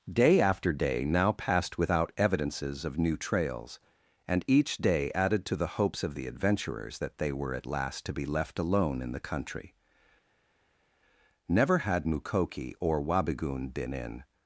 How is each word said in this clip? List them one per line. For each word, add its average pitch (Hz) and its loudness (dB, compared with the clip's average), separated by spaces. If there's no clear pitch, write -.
Day 131 6
after 95 2
day 67 0
now 90 4
passed - 0
without 85 2
evidences 73 -2
of 71 -4
new 82 2
trails, 65 -4
and 90 0
each 139 4
day 76 2
added 95 2
to - -2
the 82 -2
hopes 101 0
of 76 -4
the 69 -6
adventurers 62 -2
that - -6
they 73 -2
were 67 -4
at 64 -6
last 67 -4
to - -6
be 71 -4
left 76 -4
alone 85 0
in 64 -6
the 65 -6
country. - -8
Never 139 4
had 90 0
Mukoki 78 -2
or 80 2
Wabigoon 73 -2
been 65 -4
in 62 -8